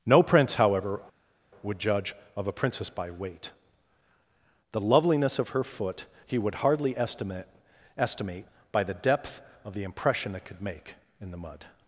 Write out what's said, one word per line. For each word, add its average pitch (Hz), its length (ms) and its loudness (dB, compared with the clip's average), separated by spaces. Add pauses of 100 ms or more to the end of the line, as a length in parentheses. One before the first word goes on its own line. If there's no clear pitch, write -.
No 143 180 8
prince, 156 320 4
however, 101 460 2 (600)
would 101 180 -6
judge 101 360 -2 (200)
of 98 120 -4
a 98 40 -2
princess - 380 -4
by 87 200 -8
weight. 87 420 -10 (1200)
The 110 100 -2
loveliness 143 580 4
of 127 100 -2
her 131 140 0
foot - 420 -6 (200)
he 123 140 -2
would 104 160 0
hardly 143 420 2
estimate 98 480 -6 (520)
estimate 98 500 -4 (240)
by 104 140 2
the 95 80 -4
depth - 480 0 (240)
of 98 100 -12
the 101 100 -6
impression 98 520 -2
it 90 100 -10
could 90 160 -16
make 98 340 -8 (240)
in 95 120 -10
the 87 60 -10
mud. 78 280 -14 (220)